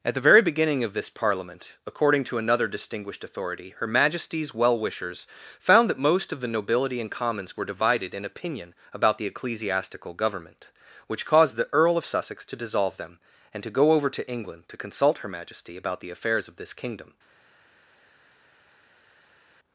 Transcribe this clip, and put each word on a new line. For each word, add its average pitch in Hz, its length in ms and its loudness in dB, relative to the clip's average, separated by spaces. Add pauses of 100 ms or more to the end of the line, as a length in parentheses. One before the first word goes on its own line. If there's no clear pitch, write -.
"At 117 120 -2
the 127 120 2
very 202 140 10
beginning 151 420 0
of 104 120 -4
this 104 160 -4
Parliament," 92 600 -4 (120)
according 143 380 2
to 123 160 -4
another 117 280 2
distinguished 101 560 -8
authority, 90 540 -8
"Her - 80 -4
Majesty's 147 640 0
well 120 260 4
wishers 92 500 -6 (320)
found 208 320 6
that 135 160 0
most 175 260 2
of 139 80 -8
the 123 60 -4
nobility 117 520 0
and 110 120 -6
Commons 107 440 -4
were 101 140 -4
divided 101 460 0
in 101 100 -6
opinion 98 480 -8 (200)
about 107 260 2
the 107 80 -2
ecclesiastical 98 880 -4
government, 95 540 -4 (360)
which - 220 -6
caused 156 280 6
the 113 160 -2
Earl 165 280 4
of 156 60 -6
Sussex - 400 -4
to - 100 -10
dissolve 104 420 -2
them, 87 220 -12 (340)
and 107 80 -6
to 113 80 -8
go 135 220 6
over 147 180 4
to - 180 -4
England 92 420 -8
to - 140 -12
consult 139 360 2
Her 107 100 -8
Majesty 87 480 -12
about 92 220 -4
the 90 100 -12
affairs 110 380 -2
of 85 80 -18
this - 180 -10
kingdom." - 400 -10 (2500)